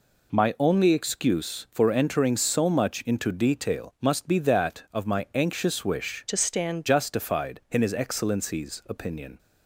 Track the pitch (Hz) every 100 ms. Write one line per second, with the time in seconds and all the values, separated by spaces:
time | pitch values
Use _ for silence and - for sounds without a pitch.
0 | _ _ _ 107 110 - 147 190 185 156
1 | - - 135 85 - - - - 110 113
2 | 147 - 131 120 - - 170 160 101 -
3 | - 117 110 90 117 143 - 71 - _
4 | 131 147 - 185 143 110 82 - - 110
5 | 101 101 - 127 170 - 180 - 101 107
6 | - - - 196 - 190 170 170 156 143
7 | - - - 80 69 - _ 120 110 98
8 | 127 - 107 101 - 80 71 - - -
9 | 92 78 67 64 _ _